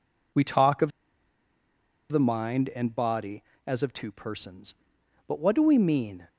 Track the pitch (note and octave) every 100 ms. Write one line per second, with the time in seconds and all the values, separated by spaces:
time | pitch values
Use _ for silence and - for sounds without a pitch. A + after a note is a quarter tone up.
0 | _ _ _ C#3+ C#3 - C3+ C#3+ D3+ _
1 | _ _ _ _ _ _ _ _ _ _
2 | _ D3 B2 A2+ A2+ B2+ C3 A#2+ A#2+ A2+
3 | A#2 A2+ G2+ G#2 _ _ - B2+ C3+ -
4 | A2+ - A2 G#2+ G2 F#2 G#2 - _ _
5 | _ _ _ D3 E3+ A#3 D#4 C#4 F3+ D3
6 | A2 F#2 F2